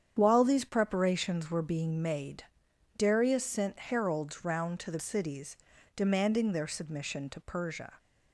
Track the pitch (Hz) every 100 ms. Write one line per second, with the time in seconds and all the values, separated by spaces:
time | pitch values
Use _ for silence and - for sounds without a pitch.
0 | _ - 208 233 247 277 - 233 214 185
1 | 185 180 - 175 156 170 160 165 160 160
2 | 165 147 139 143 - _ _ _ _ -
3 | 208 220 247 262 - - 202 - - 240
4 | 202 156 147 - 175 165 170 175 - 160
5 | - 214 165 139 143 - _ - _ -
6 | 196 190 208 220 226 170 151 - 156 147
7 | 139 143 139 - - 175 170 - - -
8 | _ _ _